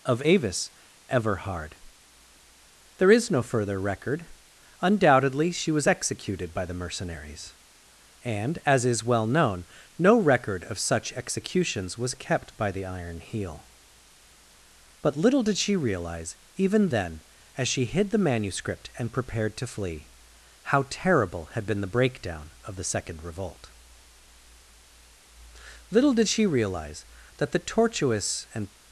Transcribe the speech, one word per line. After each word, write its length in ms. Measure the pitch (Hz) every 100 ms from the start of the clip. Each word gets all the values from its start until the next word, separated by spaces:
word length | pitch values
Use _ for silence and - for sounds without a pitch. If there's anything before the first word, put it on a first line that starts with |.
Of 200 | - 120
Avis 480 | 147 190 110 90 - - - - -
Everhard 680 | 131 110 92 101 87 78 - - - - - - - - - - - - -
there 120 | 185
is 180 | 233 226
no 120 | 147
further 360 | 113 117 101 98
record. 460 | 101 95 - 151 165 - - - - -
Undoubtedly 720 | 180 208 175 131 135 135 170
she 180 | 170 -
was 160 | 151 170
executed 680 | 180 - 104 - 95 87
by 120 | 90
the 80 | 87
Mercenaries; 840 | 90 85 - 90 80 76 78 - - - - - - - -
and, 360 | 123 104 117 170
as 200 | - 135
is 200 | 123 117
well 220 | 113 117 110
known, 380 | 147 135 90 90 - - -
no 200 | 180 240
record 460 | 160 123 - 92
of 140 | - 107
such 340 | - 117 -
executions 840 | - - - - 180 175 107 92 -
was 160 | 127
kept 420 | - - 165 - -
by 140 | 104
the 140 | 92
Iron 340 | 92 92 87 85
Heel. 460 | - 113 92 76 - - - - - - - - - - - - - -
But 160 | 156 139
little 260 | 208 277
did 140 | 214 190
she 200 | - 196
realize, 580 | 127 92 85 85 80 - - -
even 320 | 190 214 196
then, 360 | 113 87 80 - - - -
as 100 | 123
she 160 | -
hid 260 | 120 151 208
the 80 | 214
Manuscript 720 | 170 117 101 - - 90 - -
and 140 | 117
prepared 460 | - 123 113 107 -
to 80 |
flee, 480 | 123 - 95 78 - - - - - -
how 220 | - 143 135
terrible 580 | - 185 165 95 87 78
had 120 | 120
been 160 | 101 101
the 60 | 98
breakdown 640 | 120 131 127 90 80 78 -
of 140 | - 92
the 60 |
Second 400 | 92 107 - 82
Revolt. 480 | 82 82 95 - - - - - - - - - - - - - - - - - - - - - - - -
Little 240 | 208 285
did 160 | 226 214
she 160 | -
realize 640 | 208 135 104 90 76 76 - - - -
that 140 | -
the 80 | 175
tortuous 880 | - - 226 - 139 107 - - -
and 180 | 113 98 - -